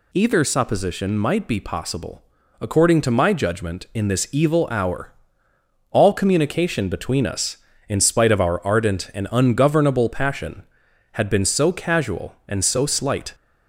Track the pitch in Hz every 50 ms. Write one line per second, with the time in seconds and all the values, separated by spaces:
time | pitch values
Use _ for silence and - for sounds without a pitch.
0 | _ _ _ 175 214 233 233 180 139 - - 143 120 - 113 92 95 90 85 -
1 | 98 95 107 104 101 123 185 226 196 - 117 98 - - - 90 - - - 82
2 | 78 - - - _ _ _ _ _ _ _ _ - - - 156 165 170 170 156
3 | 139 135 117 120 151 202 208 143 117 87 85 - - 82 85 90 - _ _ 113
4 | 107 101 95 - - - - 143 165 151 160 170 156 - 117 107 95 92 87 -
5 | - - _ _ _ _ _ _ _ _ _ _ _ _ _ _ _ _ - 123
6 | 160 196 202 - 196 196 185 165 151 143 - 160 175 175 - - 101 92 90 -
7 | - - 127 139 123 85 - - - - - _ _ _ _ _ _ - 104 98
8 | - - - 117 117 113 107 98 92 85 87 87 - 98 104 113 110 104 98 87
9 | - - - 101 98 - 113 120 131 127 113 - 131 147 147 156 147 143 127 123
10 | 120 113 - - 135 139 135 - - 76 - - - _ _ _ _ _ _ _
11 | _ _ - - 107 101 113 98 98 - - - 143 170 180 - - 175 165 165
12 | 139 110 87 - - - _ _ _ - 101 98 92 - - 131 127 113 - -
13 | 127 139 113 90 - - - _ _ _ _ _ _